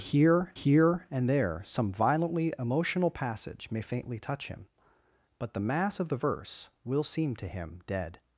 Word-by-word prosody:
Here 165 Hz, +5 st, +5 dB
here 160 Hz, +5 st, +5 dB
and 130 Hz, -4 st, 0 dB
there 125 Hz, -, +1 dB
some 105 Hz, -2 st, 0 dB
violently 160 Hz, -, +2 dB
emotional 165 Hz, +8 st, +1 dB
passage 120 Hz, -9 st, -6 dB
may 110 Hz, 0 st, -3 dB
faintly 120 Hz, +1 st, -6 dB
touch 140 Hz, +4 st, -6 dB
him, -, -, -13 dB, 0.7 s
but -, -, -6 dB
the -, -, -4 dB
mass 165 Hz, -, 0 dB
of 185 Hz, -3 st, -3 dB
the 140 Hz, -, 0 dB
verse -, -, -3 dB
will 135 Hz, +5 st, 0 dB
seem 150 Hz, -2 st, -1 dB
to 100 Hz, -, -9 dB
him 90 Hz, -2 st, -10 dB
dead. 95 Hz, -4 st, -5 dB
135 Hz, 165 wpm, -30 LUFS, 110-160 Hz, 0.7 s, Here